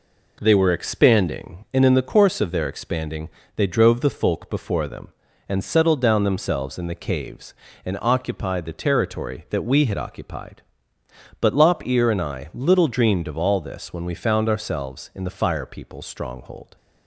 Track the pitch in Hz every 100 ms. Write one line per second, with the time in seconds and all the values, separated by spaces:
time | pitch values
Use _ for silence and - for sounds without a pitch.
0 | _ _ _ _ 104 101 95 85 - -
1 | 135 113 90 55 50 90 - 131 131 131
2 | 131 214 202 - 90 87 73 - - 85
3 | 78 78 78 - _ - 101 92 117 120
4 | 143 - 101 82 - 104 - 87 73 52
5 | 50 _ _ _ - 95 - 165 160 147
6 | 120 107 101 95 - 73 67 - 85 85
7 | - 82 58 55 - _ - - 92 95
8 | 117 127 - 113 104 107 82 - 147 139
9 | 92 - 65 64 - 104 92 143 135 85
10 | 55 - - 64 50 - _ _ _ _
11 | _ - - - 110 120 160 175 - 127
12 | 120 104 76 65 73 120 143 185 156 120
13 | 113 95 78 73 90 98 71 50 - 87
14 | 87 85 117 110 110 107 - 76 67 65
15 | - - 92 - 98 80 65 - 64 71
16 | - - 67 64 - 53 - - _ _